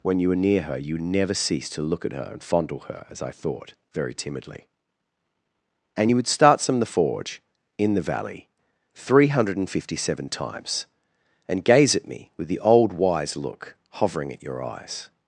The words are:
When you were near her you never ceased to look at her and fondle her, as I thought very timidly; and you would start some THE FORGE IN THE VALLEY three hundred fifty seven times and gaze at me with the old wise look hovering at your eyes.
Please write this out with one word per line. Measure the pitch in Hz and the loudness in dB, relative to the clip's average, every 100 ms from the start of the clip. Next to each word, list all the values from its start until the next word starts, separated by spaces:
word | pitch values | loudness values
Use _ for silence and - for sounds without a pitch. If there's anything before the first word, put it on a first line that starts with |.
When | 95 92 | 0 2
you | 90 | 2
were | |
near | 92 98 98 | 2 4 2
her | 73 65 | 0 -6
you | 71 80 | -6 -6
never | 85 95 98 | -2 0 0
ceased | 98 - 78 - | -2 -2 -4 -4
to | - | -6
look | 76 85 | -4 -4
at | - | -4
her | 69 - | -8 -10
and | - | -12
fondle | - 85 80 67 - | 0 0 0 -8 -10
her, | - - | -16 -16
as | - | -10
I | 64 | -10
thought | - 82 65 - _ _ | -6 -6 -6 -12 _ _
very | 82 65 | -8 -6
timidly; | 62 73 69 - - _ _ _ _ _ _ _ _ _ _ _ _ _ | -8 -10 -10 -12 -20 _ _ _ _ _ _ _ _ _ _ _ _ _
and | - 110 | 0 2
you | |
would | 123 120 | 2 0
start | - 147 143 | 6 6 6
some | - 127 | 2 0
THE | |
FORGE | 113 - 73 50 - - _ _ _ - | 0 2 0 0 -8 -14 _ _ _ -2
IN | 107 | 0
THE | 101 82 | 2 0
VALLEY | 65 104 90 _ _ _ _ _ | -4 -6 -12 _ _ _ _ _
three | - - 135 143 | -18 4 4 6
hundred | 143 104 95 95 | 2 0 -2 -2
fifty | 82 - 80 | -4 -6 -6
seven | - 71 69 | -4 -6 -8
times | - 57 - - - - _ _ _ _ _ - | -8 -8 -10 -8 -8 -8 _ _ _ _ _ -6
and | 92 | -2
gaze | 90 127 135 98 | 6 6 6 2
at | - | -4
me | 62 - - | -16 -16 -10
with | 82 | -6
the | 92 | 0
old | 107 117 110 | 6 8 6
wise | 87 92 82 73 | 2 2 2 -4
look | 73 67 - - - _ | -6 -8 -10 -18 -20 _
hovering | - 101 80 71 | -2 -2 -2 -8
at | 62 | -10
your | 73 64 | -10 -8
eyes. | 64 50 - - - _ | -8 -10 -12 -14 -14 _